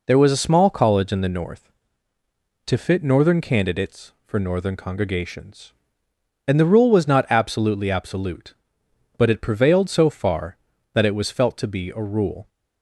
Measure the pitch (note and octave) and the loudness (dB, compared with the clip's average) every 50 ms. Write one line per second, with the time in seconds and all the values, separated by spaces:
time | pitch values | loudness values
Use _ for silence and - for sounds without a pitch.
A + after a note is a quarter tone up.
0 | _ - - C#3 C#3+ C#3 C#3 C3 - - D#3+ E3+ F#3+ G3+ - - B2 A2 G#2 G2 | _ 2 4 4 4 4 2 0 -2 0 2 2 2 2 2 2 2 4 4 2
1 | G2 F#2+ G#2 F#2+ F#2+ F2+ F2+ F2 E2 - - - _ _ _ _ _ _ _ _ | 0 0 -4 -4 -2 -4 -4 -6 -8 -8 -12 -18 _ _ _ _ _ _ _ _
2 | _ _ _ _ _ _ _ _ _ _ _ _ _ - C3 A#2 - - F3 F#3 | _ _ _ _ _ _ _ _ _ _ _ _ _ -4 -4 -4 0 -2 -2 0
3 | D3 C#3 C3 C#3 D3+ E3+ F3 E3+ - - C3+ G#2+ F#2+ F#2 F2 G2 G2 - _ - | 0 0 2 2 4 2 2 0 0 0 0 0 0 -2 -2 -4 -6 -6 _ -20
4 | - - _ _ _ _ - G#2+ F#2+ F#2 F2+ F2+ F2+ G2 F#2+ - - F#2+ F#2 G2 | -20 -20 _ _ _ _ -4 -4 -2 -2 -4 -4 -4 -4 -8 -6 -10 -10 -6 -6
5 | G#2 F#2 F#2+ F2 F2 - - - E2+ G2 - - - - _ _ _ _ _ _ | -4 -4 -4 -6 -6 -8 -12 -16 -18 -20 -20 -20 -20 -20 _ _ _ _ _ _
6 | _ _ _ _ _ _ _ _ _ - C#3 D3+ D#3+ E3 G3 A3+ B3 B3 A3 F#3 | _ _ _ _ _ _ _ _ _ 0 2 2 4 6 6 6 6 6 4 2
7 | D#3+ C#3+ C#3 C3+ - - A#2 A2+ A2+ - - A#2+ A2 G#2+ G#2 G2+ G2+ G2 F#2+ F#2 | 4 4 2 2 2 2 0 0 0 0 -4 -2 -2 -2 -2 -2 -2 -2 -4 -4
8 | - - - F#2+ G2 F#2+ D#2+ - _ - _ _ _ _ _ _ _ _ _ _ | -6 -6 -8 -6 -6 -6 -8 -10 _ -20 _ _ _ _ _ _ _ _ _ _
9 | _ _ _ - A#2+ A2+ A2+ - - - A2 G2+ B2+ D3 F3 F#3+ G3 F3 - - | _ _ _ 0 0 0 0 -2 -4 -6 -2 0 2 2 2 2 0 -2 0 0
10 | D#3+ D3+ - - - G2 E2+ D#2+ E2+ E2+ - _ _ _ _ _ _ _ _ A2+ | 0 0 0 -2 -4 -4 -4 -4 -8 -12 -14 _ _ _ _ _ _ _ _ 0
11 | G#2+ G#2+ G2+ G#2 G2+ - - - B2+ A#2 - - - G#2+ G2 F#2+ F2+ F#2 - A2 | 0 0 0 -2 -6 -6 -2 -2 -2 -2 -2 -6 -8 -6 -6 -8 -8 -8 -8 -10
12 | A2 G2+ G2+ G#2+ G2+ F#2 - - G2+ _ _ _ _ _ _ _ | -8 -4 -2 -2 -2 -2 -4 -10 -16 _ _ _ _ _ _ _